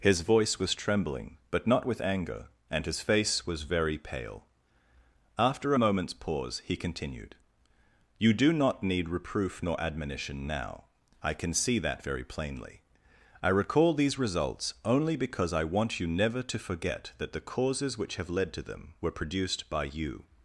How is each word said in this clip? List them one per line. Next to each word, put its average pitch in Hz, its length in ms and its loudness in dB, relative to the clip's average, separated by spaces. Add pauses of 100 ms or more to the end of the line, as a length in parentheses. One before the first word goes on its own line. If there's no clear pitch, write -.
His 95 200 6
voice 110 360 4
was 92 160 0
trembling, 78 640 -2 (140)
but 87 160 0
not 123 180 4
with 117 160 -2
anger, 85 440 -4 (260)
and 78 160 -2
his 80 140 -4
face 107 440 2
was 76 240 -6
very 80 300 0
pale. 55 460 -10 (920)
After 139 380 2
a 123 100 6
moment's 98 300 4
pause, 67 520 -4
he 87 120 -2
continued, 67 580 -8 (840)
"You 113 160 6
do 135 200 6
not 143 280 2
need 90 280 2
reproof 90 520 -2
nor 87 200 0
admonition 71 680 -4
now; 55 380 -6 (380)
I 78 100 0
can 85 220 -2
see 120 240 2
that 76 260 -2
very 67 220 -4
plainly. 69 560 -8 (600)
I 85 60 2
recall 147 460 4
these 143 240 2
results 85 560 -2 (100)
only 147 320 4
because 95 380 -2
I 80 100 2
want 101 340 0
you 90 80 -2
never 110 360 0
to 123 160 -6
forget - 580 -4
that - 160 -6
the 80 140 -6
causes 131 500 -2
which 101 200 -4
have 87 200 -4
led 92 160 0
to - 100 -8
them - 380 -12
were 82 180 -2
produced 90 520 -2
by 76 140 0
you. 71 420 -6 (180)